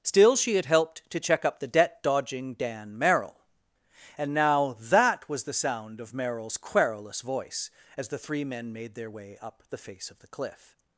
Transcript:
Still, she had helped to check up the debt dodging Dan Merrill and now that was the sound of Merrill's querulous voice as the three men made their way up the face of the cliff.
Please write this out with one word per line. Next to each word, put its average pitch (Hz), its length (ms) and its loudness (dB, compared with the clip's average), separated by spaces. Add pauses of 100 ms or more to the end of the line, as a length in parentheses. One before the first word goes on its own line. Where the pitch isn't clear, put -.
Still, 214 320 6
she 233 200 0
had 185 100 0
helped 160 460 2
to 165 80 -4
check - 260 2
up 147 140 0
the 139 80 -6
debt 160 340 4
dodging 131 540 0
Dan 110 420 -8
Merrill 139 400 2 (800)
and 143 160 -4
now 143 460 2
that 190 500 2
was 143 140 -4
the 143 100 -8
sound 110 460 -6
of 117 140 -14
Merrill's 120 440 -6
querulous 107 640 -2
voice 120 480 -6 (280)
as 131 120 -6
the 143 100 -6
three 147 260 -4
men 117 260 -8
made 113 240 -10
their 113 160 -10
way 101 300 -14
up - 300 -14
the 139 60 -8
face - 320 -14
of - 120 -20
the - 80 -20
cliff. - 480 -10 (200)